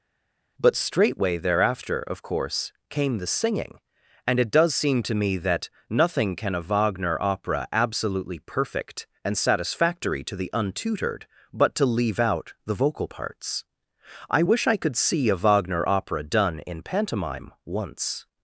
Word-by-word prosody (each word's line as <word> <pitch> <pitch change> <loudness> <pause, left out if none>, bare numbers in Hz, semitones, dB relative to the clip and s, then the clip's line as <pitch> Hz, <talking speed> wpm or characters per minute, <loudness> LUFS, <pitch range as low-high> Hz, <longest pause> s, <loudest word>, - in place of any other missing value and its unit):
But - - +6
straightway 90 -3 +2
thereafter, 85 - +1
of - - -8
course, - - -2 0.2
came 140 -6 -1
the 90 - -6
singing, 225 - -1 0.5
and 125 0 +3
it 120 -4 +2
does 155 -1 +6
seem 135 -5 +2
to 115 - -2
me 100 -2 +1
that 90 - -1 0.2
nothing 115 - +2
can 100 -2 -3
a 90 - -1
Wagner 95 -2 0
opera 100 -1 -1
absolutely 105 -6 0
perfect - - -4 0.2
and - - -2
satisfactory 170 +1 +1
to 100 - -6
the 95 -1 -5
untutored 115 - -2 0.3
but - - +3
to 140 - +4
leave 120 -2 +1
out 115 -3 +1
the 105 - -2
vocal 145 +6 0
parts. - - -6 0.6
I 165 - +4
wish 220 +8 +3
I 225 - +5
could 155 - -2
see 140 -6 +3
a 100 - +3
Wagner 95 -3 +3
opera 95 -6 0
done 85 -1 +1
in 85 0 -10
pantomime 210 +3 -3
once. - - -4
110 Hz, 150 wpm, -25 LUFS, 95-140 Hz, 0.6 s, But